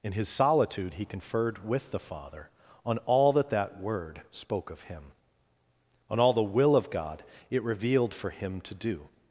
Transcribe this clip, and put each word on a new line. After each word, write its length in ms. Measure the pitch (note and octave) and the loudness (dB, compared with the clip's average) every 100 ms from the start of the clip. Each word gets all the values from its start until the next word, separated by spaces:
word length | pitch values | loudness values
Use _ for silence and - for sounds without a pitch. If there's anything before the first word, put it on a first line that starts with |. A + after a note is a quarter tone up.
In 100 | G#2+ | -4
His 160 | G2 G#2 | -2 -2
solitude 640 | - C#3 D#3 A2 - F#2 | 2 4 6 2 0 -6
He 100 | E2+ | -6
conferred 600 | G#2 G2 - A#2 A2+ G#2 | -8 -8 -4 -2 -2 -4
with 260 | G#2 C3 - | -4 -4 -2
the 80 | G2+ | -10
Father 500 | - D#2+ C#2+ D#2 - _ - - | -8 -12 -12 -16 -18 _ -20 -10
on 120 | A#2+ A#2 | -4 -2
all 340 | - B2+ C#3+ | 2 4 6
that 160 | C#3+ C#3 | 4 2
that 300 | G#2 G2+ G2 | 0 0 -6
Word 440 | G2 G#2+ E2 D#2 - | -4 -4 -6 -12 -16
spoke 380 | - - G2+ - | -18 -4 -4 -4
of 140 | E2+ | -16
Him, 280 | - E2+ C#2+ _ _ _ _ _ _ _ _ _ _ | -14 -14 -14 _ _ _ _ _ _ _ _ _ _
on 100 | A2+ | 4
all 140 | B2 | 4
the 100 | A#2 | 4
will 320 | G#2 G#2+ C#3+ | 2 4 6
of 140 | C#3+ G2 | 4 2
God 340 | F2+ D#2 D#2 - - _ | -6 -6 -10 -16 -20 _
it 140 | B2+ | -4
revealed 500 | A2+ G#2 A#2 C3 A#2+ | -2 -2 2 2 2
for 180 | - G2 | -2 -8
Him 300 | - F#2+ F#2 | -6 -6 -6
to 140 | - | -10
do. 340 | G2 A2+ E2 D2 _ _ | -6 -4 -6 -10 _ _